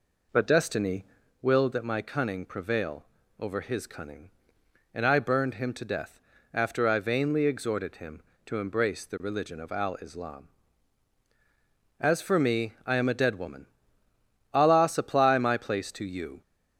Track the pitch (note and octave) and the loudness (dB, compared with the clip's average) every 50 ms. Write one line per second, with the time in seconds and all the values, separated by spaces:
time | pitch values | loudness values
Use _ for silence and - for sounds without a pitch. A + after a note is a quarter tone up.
0 | _ _ _ _ _ _ - A#2+ G#2+ - D3 E3 D#3+ - - A2+ G2+ F#2+ F#2 F#2 | _ _ _ _ _ _ 0 0 4 4 4 4 4 2 -2 -2 -2 0 -2 -4
1 | - _ _ _ _ _ _ _ - B2+ C3 C3+ C3+ B2+ A#2+ B2 A2+ A#2 A2 G#2+ | -8 _ _ _ _ _ _ _ 0 2 4 4 4 2 0 -4 -4 -2 -4 -4
2 | G#2 - - D3 C3 A2 F#2+ F#2 F2+ _ - G#2 E2+ F#2+ A#2 A2+ G2 D#2+ D2 D2 | -6 -4 -4 -2 -2 -2 -4 -6 -8 _ -10 -8 -4 -2 -2 -2 -2 -4 -6 -10
3 | _ _ _ _ _ _ _ - G#2+ G#2 F#2 G2+ F2 - B2+ G#2 F2+ - - - | _ _ _ _ _ _ _ -10 -8 -6 -6 -6 -4 -4 -6 -6 -6 -10 -14 -14
4 | E2 D2 D2 D2 D#2 F2+ _ _ _ _ _ _ _ _ _ _ _ _ - A2+ | -12 -12 -14 -16 -20 -20 _ _ _ _ _ _ _ _ _ _ _ _ -6 0
5 | A#2 B2+ C#3+ D3 A2+ - B2+ C3+ C3+ C3 A2+ G2+ B2+ B2 A#2+ - A#2+ G#2+ G#2 D#2+ | 2 4 2 2 2 2 0 0 0 -2 -4 -4 -6 -6 -6 -8 -6 -4 -4 -4
6 | C#2 - - _ _ _ _ _ _ _ - A#2 A#2 - - - A#2+ A2+ A2 G#2+ | -4 -8 -16 _ _ _ _ _ _ _ -4 -4 -4 -2 0 0 2 2 2 0
7 | G2 A2+ A#2+ C3 C#3+ D3 D3+ D3+ D3 D3 C3+ A2+ - A#2 G#2+ G2+ F#2+ E2 - - | 0 0 0 0 0 0 0 2 2 0 0 -2 -4 -4 -2 -2 -4 -6 -10 -12
8 | F2+ D#2+ D#2 D2+ _ _ _ _ _ - A#2+ G#2+ G2+ F#2+ F2+ A2+ A#2 G#2+ E2+ - | -14 -14 -14 -16 _ _ _ _ _ -8 -6 -4 -4 -2 0 0 0 0 0 -4
9 | - _ - F2+ F2 G#2 G#2 G#2 F2+ - F2 D#2 E2 E2 F#2 G2+ G2+ G2 F2+ - | -10 _ -10 -6 -6 -4 -4 -4 -6 -6 -10 -12 -10 -8 -4 -2 -2 -2 -4 -8
10 | - D#2 E2+ E2+ F2 D#2+ C#2+ C#2 C#2+ _ _ _ _ _ _ _ _ _ _ _ | -12 -14 -12 -10 -10 -10 -12 -14 -20 _ _ _ _ _ _ _ _ _ _ _
11 | _ _ _ _ _ _ _ _ _ _ _ _ _ _ _ _ _ _ _ _ | _ _ _ _ _ _ _ _ _ _ _ _ _ _ _ _ _ _ _ _
12 | - D3 E3+ E3+ - - G3 F3 C#3 B2 A#2 A2+ A2+ G#2+ - _ - - B2+ B2+ | 2 2 2 0 0 2 2 4 4 4 4 2 0 -4 -8 _ -4 0 0 2
13 | B2 B2+ A#2+ - C3 B2 A2 F2 F2+ D2+ C#2 C2+ C#2 _ _ _ _ _ _ _ | 2 0 2 4 2 2 2 -2 -8 -10 -10 -16 -18 _ _ _ _ _ _ _
14 | _ _ _ _ _ _ _ _ _ _ - C#3 D3 D#3+ E3 D#3+ E3 D#3+ - - | _ _ _ _ _ _ _ _ _ _ 2 4 6 8 8 6 6 4 2 -4
15 | - - - C#3 C3+ C3 C3 B2+ B2 A#2+ A#2+ A2+ - - G#2+ G2 F#2 - - - | -4 2 4 6 6 6 6 4 4 2 2 0 0 -2 -2 -2 -2 -6 -8 -8
16 | G#2+ F#2+ F2+ F2+ E2 C#2 C2+ - _ _ _ _ _ _ _ | -8 -6 -4 -6 -8 -8 -10 -16 _ _ _ _ _ _ _